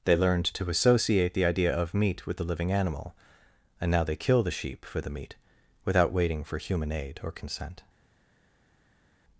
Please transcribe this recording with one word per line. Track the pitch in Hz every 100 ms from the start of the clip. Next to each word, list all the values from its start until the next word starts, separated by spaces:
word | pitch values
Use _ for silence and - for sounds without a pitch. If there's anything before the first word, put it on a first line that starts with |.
They | -
learned | 85 92 90
to | 85 - 90
associate | 82 127 120 - 101 90
the | 95
idea | 87 87 87
of | 71 82
meat | 101 104 -
with | - -
the |
living | 87 82 87
animal, | 98 92 73 - - - - _ _ _ _
and | 87
now | 85
they | 80
kill | 78 - 127
the | 92
sheep | - 69 64
for | - 85
the | 73
meat | 71 65 - _ _ _ _
without | - 95 85
waiting | 90 85 78
for | 73 78
human | - 90 76
aid | 78 69 -
or | 85
consent. | - - - 85 87 _ _ _ _ _ _ _ _ _ _ _ _ _ _ _